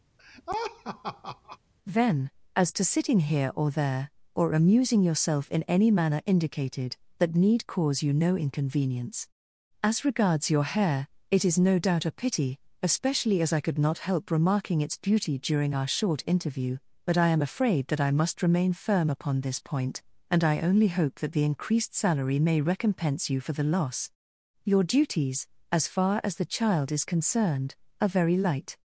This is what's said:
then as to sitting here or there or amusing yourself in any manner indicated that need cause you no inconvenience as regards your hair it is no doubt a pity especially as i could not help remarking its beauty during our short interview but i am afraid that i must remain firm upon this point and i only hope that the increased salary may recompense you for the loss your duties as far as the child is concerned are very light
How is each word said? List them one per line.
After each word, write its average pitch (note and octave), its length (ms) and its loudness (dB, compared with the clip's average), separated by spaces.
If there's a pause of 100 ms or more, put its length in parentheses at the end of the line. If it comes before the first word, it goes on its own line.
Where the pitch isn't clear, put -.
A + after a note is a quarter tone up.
(1900)
then F3+ 440 0 (240)
as F3+ 180 0
to F#3+ 120 -2
sitting C4+ 360 2
here D3 340 0
or D3+ 160 0
there C#3 400 -2 (240)
or D#3+ 180 0
amusing G3+ 500 4
yourself D#3 480 0
in D#3+ 120 -2
any G3+ 280 2
manner D#3+ 360 2
indicated C#3+ 720 -2 (220)
that E3 180 0
need G#3 300 4
cause D3 360 0
you D3 100 0
no E3 240 2
inconvenience C3+ 920 -4 (540)
as A3 220 -2
regards F#3+ 460 0
your D3 140 4
hair D3 440 0 (220)
it F#3+ 140 2
is F3 140 2
no F#3 200 4
doubt E3+ 280 0
a D#3+ 60 -2
pity C#3+ 460 -4 (240)
especially G3+ 600 0
as D#3 100 0
i D#3 80 0
could D3+ 180 -4
not D3+ 200 2
help F3+ 320 -4
remarking E3+ 500 2
its - 180 -4
beauty G3 400 0
during D3 360 0
our C3+ 140 -2
short E3 380 -2
interview C3+ 520 -2 (280)
but F3 120 2
i E3+ 100 4
am D#3+ 140 2
afraid D3+ 460 -2
that D3+ 120 -2
i C#3 100 0
must D3+ 320 0
remain F3+ 300 2
firm F3 360 0
upon C#3 340 -2
this C3 180 -6
point C3 420 -6 (280)
and E3+ 140 2
i D3+ 160 2
only G3 280 2
hope E3+ 280 0
that D#3 160 -4
the D3 120 2
increased A3 500 -2
salary C#3 460 0
may D#3+ 200 2
recompense D#3+ 680 -2
you C3+ 100 0
for D#3 120 -8
the D3 120 -2
loss D3+ 460 -2 (540)
your G3 200 2
duties E3 600 0 (260)
as E3 160 0
far F#3+ 360 0
as F3+ 120 -4
the F3 100 -4
child E3+ 460 0
is D3+ 120 -4
concerned D#3+ 720 -2 (240)
are G#3+ 80 2
very F3+ 280 2
light F3+ 420 -2 (200)